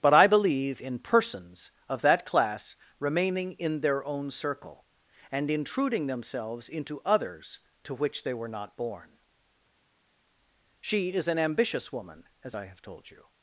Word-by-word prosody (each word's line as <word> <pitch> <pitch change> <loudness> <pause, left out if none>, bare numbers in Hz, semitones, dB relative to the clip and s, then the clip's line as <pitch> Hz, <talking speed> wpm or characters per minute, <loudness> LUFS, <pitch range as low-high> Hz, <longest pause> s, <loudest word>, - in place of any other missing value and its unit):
But 145 0 +6
I 150 - +12
believe 140 -11 +3
in 125 -1 -6
persons 95 - +2 0.2
of - - -4
that - - +5
class - - +1 0.2
remaining 185 +5 0
in 155 -4 -3
their 140 -2 +1
own 140 -1 -5
circle, 145 +2 -2 0.5
and 140 +2 -2
intruding 155 - 0
themselves 120 -2 -3
into 150 -2 -7
others 210 +2 0 0.2
to 145 - -7
which 145 +2 -1
they - - -3
were 115 -1 -7
not 105 -2 -10
born. 115 -7 -8 1.7
She 190 -4 0
is 185 -3 +1
an 165 -1 +1
ambitious 160 +9 +2
woman, 90 - -11 0.2
as - - -2
I 100 - -5
have 95 -1 -20
told - - -15
you. - - -26
145 Hz, 150 wpm, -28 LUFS, 120-175 Hz, 1.7 s, I